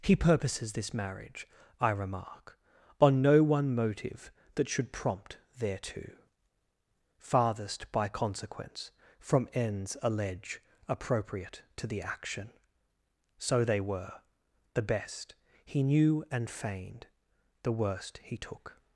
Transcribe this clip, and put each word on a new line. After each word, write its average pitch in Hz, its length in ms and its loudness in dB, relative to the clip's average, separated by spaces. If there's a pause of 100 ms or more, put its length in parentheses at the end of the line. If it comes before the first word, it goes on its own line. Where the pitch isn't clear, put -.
He 196 140 6
purposes 135 580 2
this - 200 -6
marriage, 101 540 -8 (320)
I 117 120 4
remark, 98 640 -8 (420)
On 135 220 8
no 147 220 10
one 143 320 2
motive - 560 -4 (240)
that - 120 2
should - 240 -2
prompt - 460 -6 (220)
thereto - 580 -6 (1000)
Farthest, 113 720 0
by 104 180 0
consequence, - 840 -6 (280)
from 127 340 2
ends 104 480 -2
allege 104 600 -4 (260)
Appropriate 110 760 -4 (160)
to - 100 -6
the 107 140 -6
action; - 500 -8 (840)
so 123 260 2
they 110 160 2
were: 95 420 -6 (520)
The 123 80 0
best, - 540 -4 (280)
he 143 200 -2
knew 151 480 4
and 117 180 -4
feigned, 98 580 -8 (560)
the 123 80 0
worst 104 520 -2
he 120 140 -8
took. - 440 -14 (140)